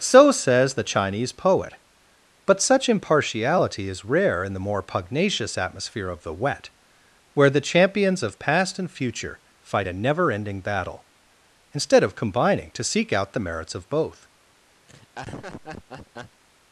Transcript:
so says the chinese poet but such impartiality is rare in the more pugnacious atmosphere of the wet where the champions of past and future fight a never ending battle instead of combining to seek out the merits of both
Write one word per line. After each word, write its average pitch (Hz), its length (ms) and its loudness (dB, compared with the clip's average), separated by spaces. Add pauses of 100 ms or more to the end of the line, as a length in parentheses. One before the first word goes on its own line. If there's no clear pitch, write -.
so 277 300 8
says 131 420 2
the 107 120 -4
chinese 101 500 -2
poet 160 400 0 (720)
but 196 160 4
such 262 260 4
impartiality 147 960 0
is 95 200 -8
rare 120 400 0
in 98 80 -6
the 95 120 -6
more 101 160 -2
pugnacious 113 760 -4
atmosphere 95 500 -6
of 87 160 -10
the 82 80 -8
wet 110 380 -6 (640)
where 139 160 6
the 139 100 2
champions 190 600 2
of 107 160 -6
past 180 400 -2
and 180 120 -8
future - 520 -8 (180)
fight 101 280 -4
a 90 60 -6
never 143 380 0
ending 101 300 -6
battle 92 460 -6 (680)
instead 170 320 4
of 101 100 -4
combining 135 600 0
to 123 100 -8
seek 220 280 -2
out 98 200 0
the 117 100 -4
merits 82 320 -8
of 92 140 -12
both 143 400 -6 (2500)